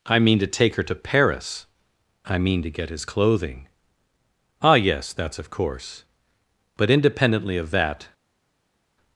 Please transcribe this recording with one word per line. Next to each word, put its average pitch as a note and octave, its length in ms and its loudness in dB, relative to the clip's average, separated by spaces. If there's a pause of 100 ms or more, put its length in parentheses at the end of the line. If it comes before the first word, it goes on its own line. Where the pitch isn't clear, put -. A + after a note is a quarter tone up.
"I A#2 140 4
mean A2 200 6
to G2 80 0
take - 280 0
her F#2+ 80 -2
to - 120 -6
Paris. - 720 -2 (580)
I F#2 120 -2
mean F#2 260 0
to E2 60 -6
get D#2 200 -8
his D#2+ 160 -10
clothing." F2 640 -2 (920)
"Ah D#3 140 6
yes, F2+ 380 0
that's - 260 -8
of D#2+ 100 -14
course. - 540 -8 (760)
But G#2 120 2
independently B2 680 2
of E2 140 -6
that?" D#2+ 360 -2 (1080)